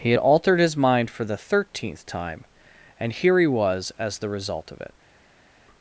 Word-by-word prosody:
He 120 -1 +2
had 120 - +5
altered 170 +5 +4
his 165 -3 +3
mind 125 -4 +3
for 115 - -7
the 105 -1 -5
thirteenth 205 - -4
time 85 -3 -9 0.6
and 115 0 -3
here 180 +10 +3
he 170 -3 +5
was 95 -7 -1
as 110 -2 -5
the 105 - -6
result 100 0 -7
of - - -18
it! - - -14
120 Hz, 185 wpm, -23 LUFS, 105-165 Hz, 0.6 s, had